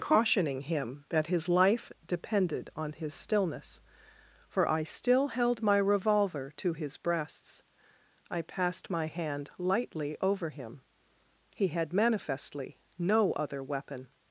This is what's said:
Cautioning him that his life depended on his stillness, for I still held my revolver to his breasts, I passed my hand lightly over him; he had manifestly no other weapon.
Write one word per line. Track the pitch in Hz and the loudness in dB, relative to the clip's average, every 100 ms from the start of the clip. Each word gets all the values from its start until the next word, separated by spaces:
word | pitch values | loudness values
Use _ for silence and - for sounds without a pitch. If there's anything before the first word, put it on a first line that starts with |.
Cautioning | - 311 233 214 156 135 | 6 4 4 2 0 -2
him | 135 156 120 143 - | -2 -2 -2 -8 -2
that | 165 156 | 0 2
his | 175 160 | 0 4
life | 180 190 233 - - - | 6 6 4 -4 -20 -6
depended | 175 - 214 180 139 - | -4 0 0 2 -2 -6
on | - 151 | -6 -6
his | 147 160 | -4 -8
stillness, | - - 214 180 135 - - _ - - - - _ _ | -8 0 0 2 -4 -10 -14 _ -20 -20 -20 -20 _ _
for | - 175 | 0 2
I | 156 | 2
still | 160 - - 254 277 | -2 -4 2 2 2
held | 233 240 240 | 0 0 2
my | 214 202 | 4 4
revolver | 196 202 208 208 202 156 135 - | 4 2 4 2 2 -2 -8 -2
to | 185 | -2
his | 160 147 - | -2 -6 -4
breasts, | 170 170 147 - - - _ _ _ _ _ _ _ | -2 0 -2 -10 -18 -20 _ _ _ _ _ _ _
I | 175 | -6
passed | - - 180 180 - | -4 -2 -2 -2 -6
my | 170 160 | -4 -4
hand | 175 160 147 147 - | -4 -4 -4 -6 -4
lightly | 180 190 - 160 147 156 | 0 0 0 -4 -4 0
over | 190 196 165 | 0 0 -4
him; | 139 120 135 _ _ _ _ _ _ _ | -6 -10 -12 _ _ _ _ _ _ _
he | - 190 | -2 0
had | 165 156 | 0 0
manifestly | 180 233 226 - 135 - - 131 - _ - | 2 2 0 -2 -6 -6 -8 -8 -12 _ -4
no | 170 220 196 | 2 4 4
other | - 151 139 | 2 -2 -4
weapon. | 135 139 - 131 131 _ _ | -4 -6 -4 -10 -10 _ _